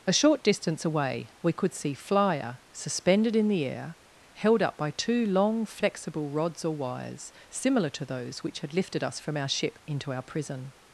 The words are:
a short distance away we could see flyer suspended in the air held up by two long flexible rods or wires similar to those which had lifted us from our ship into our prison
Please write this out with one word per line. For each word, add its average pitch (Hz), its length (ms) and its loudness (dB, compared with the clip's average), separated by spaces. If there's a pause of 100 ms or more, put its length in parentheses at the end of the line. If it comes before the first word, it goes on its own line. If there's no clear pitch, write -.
a 185 60 4
short 294 300 6
distance 185 400 0
away 131 480 -2 (120)
we 170 100 4
could - 200 -2
see 147 200 -4
flyer 147 640 0 (120)
suspended 208 640 2
in 220 140 4
the 175 160 2
air 131 320 -6 (360)
held 220 300 4
up - 140 0
by 151 120 -2
two 233 380 0
long 208 380 4
flexible 160 640 -4
rods 156 360 -2
or 156 100 0
wires 127 560 -8 (200)
similar 247 400 2
to - 140 -8
those 127 340 -8
which - 220 -8
had 143 120 -8
lifted 170 320 -2
us 131 160 -6
from 151 160 -4
our 139 120 -2
ship - 380 -2
into 143 260 -4
our 127 100 -4
prison 135 500 -8 (220)